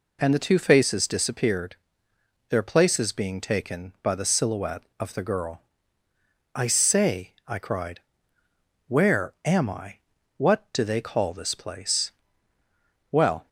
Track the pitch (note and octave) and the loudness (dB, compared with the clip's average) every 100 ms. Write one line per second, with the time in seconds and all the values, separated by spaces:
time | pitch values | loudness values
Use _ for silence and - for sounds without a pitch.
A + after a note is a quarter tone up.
0 | _ _ C#3 C#3+ - F#3 - C#3 A#2+ G2+ | _ _ 2 2 2 2 6 6 6 -2
1 | - G2+ - A2+ B2 F#2 F2+ - _ _ | -2 -2 -4 0 0 0 -6 -16 _ _
2 | _ _ _ _ _ A#2 G#2 D#3 F3+ - | _ _ _ _ _ -2 2 4 4 2
3 | G#2+ - F#2+ F#2 - G#2 - F2 F#2 _ | -2 -2 -4 -6 -2 -4 -2 -12 -12 _
4 | G#2+ F#2+ G2 - A#2+ G#2+ F2+ E2 _ _ | -2 -2 0 0 0 -2 -4 -8 _ _
5 | G2+ - F#2+ F#2+ E2+ E2 _ _ _ _ | -8 -6 -4 -4 -6 -12 _ _ _ _
6 | _ _ _ _ _ - A#2+ - - G3 | _ _ _ _ _ -6 -2 0 2 2
7 | G3+ F#2 F#2 _ - G#2 - G2 F2 E2+ | 2 0 -10 _ -10 -10 -4 -6 -6 -12
8 | _ _ _ _ _ _ _ _ _ C3 | _ _ _ _ _ _ _ _ _ 2
9 | G3+ A#2 F2+ _ - F#3+ A#2 F#2 F#2+ - | 2 2 -2 _ 0 0 0 -6 -14 -20
10 | _ _ _ _ C#3+ G#3+ _ - G#2 A2+ | _ _ _ _ 2 2 _ -4 -2 -2
11 | - A#2 F#2 F2+ - - - F#2 F#2+ - | -2 -2 -2 -4 -8 -8 -10 -10 -4 -4
12 | - _ _ _ _ _ _ _ _ _ | -4 _ _ _ _ _ _ _ _ _
13 | _ C#3+ C3+ D#2+ _ | _ 2 2 0 _